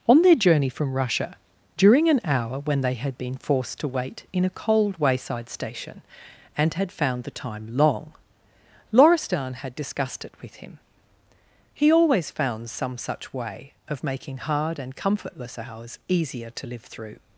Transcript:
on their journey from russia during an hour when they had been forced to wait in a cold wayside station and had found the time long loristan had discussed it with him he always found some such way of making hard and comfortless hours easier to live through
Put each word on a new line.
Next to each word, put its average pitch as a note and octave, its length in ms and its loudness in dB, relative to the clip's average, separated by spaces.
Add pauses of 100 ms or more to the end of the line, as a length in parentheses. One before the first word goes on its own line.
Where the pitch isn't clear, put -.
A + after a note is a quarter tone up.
on D4 160 8
their F4+ 120 8
journey D#3+ 340 4
from C3+ 240 -4
russia C3 420 -2 (420)
during C4 320 6
an D4 160 4
hour B2+ 320 -2
when C#3+ 240 -2
they B2+ 140 0
had B2 240 -6
been B2+ 160 -6
forced C3 440 -2
to D3+ 80 -4
wait B2+ 460 -6
in F3+ 100 0
a F#3 60 0
cold G#3+ 480 0
wayside B2+ 500 -2
station - 540 -12 (560)
and D#3 160 0
had F#3 180 -4
found B2+ 320 -2
the C#3 80 -8
time A2 460 -8
long C#3 360 2 (760)
loristan G#3+ 600 4
had B2+ 220 -10
discussed - 500 -6
it - 160 -14
with - 140 -14
him - 240 -18 (920)
he D4+ 200 2
always D#4 400 4
found A#2 400 -4
some B2+ 260 -6
such - 360 -8
way A#2 400 -10 (140)
of C#3+ 160 -6
making C3+ 340 -8
hard D3+ 420 -4
and C3 160 -10
comfortless E3+ 640 -6
hours A#2 400 -14 (100)
easier C#3 400 -4
to - 180 -10
live A#2+ 180 -10
through - 360 -12 (180)